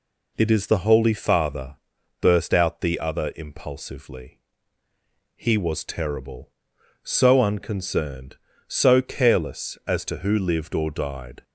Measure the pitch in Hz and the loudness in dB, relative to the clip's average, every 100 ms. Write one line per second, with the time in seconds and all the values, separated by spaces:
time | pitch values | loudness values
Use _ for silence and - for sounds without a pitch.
0 | _ _ _ - 107 110 - 98 92 113 | _ _ _ -2 2 2 2 0 4 4
1 | 113 107 - 90 78 69 65 - _ _ | 4 0 0 0 0 -4 -10 -14 _ _
2 | _ _ 92 87 - 90 85 - 85 85 | _ _ 4 4 4 2 2 0 -4 -2
3 | 80 80 76 - 76 - 80 69 - 67 | -2 -2 -4 -6 -12 -10 -10 -10 -10 -14
4 | - 65 65 _ _ _ _ _ _ _ | -12 -14 -14 _ _ _ _ _ _ _
5 | _ _ _ _ - 107 85 78 - - | _ _ _ _ 0 2 0 -4 -6 -6
6 | 78 71 65 64 - _ _ _ _ _ | -4 -4 -8 -14 -16 _ _ _ _ _
7 | - - 127 131 107 104 - 101 - 90 | -8 2 4 6 4 -2 -4 -6 -2 -4
8 | 76 65 65 - _ _ _ - 131 127 | -4 -10 -14 -20 _ _ _ 2 4 4
9 | - - 123 101 73 - - - - 90 | 2 2 4 4 0 -8 -12 -12 -4 -4
10 | - 78 95 107 92 82 78 85 78 73 | -4 -4 0 0 2 -2 -2 -4 -2 -4
11 | 71 67 62 - _ | -6 -6 -12 -16 _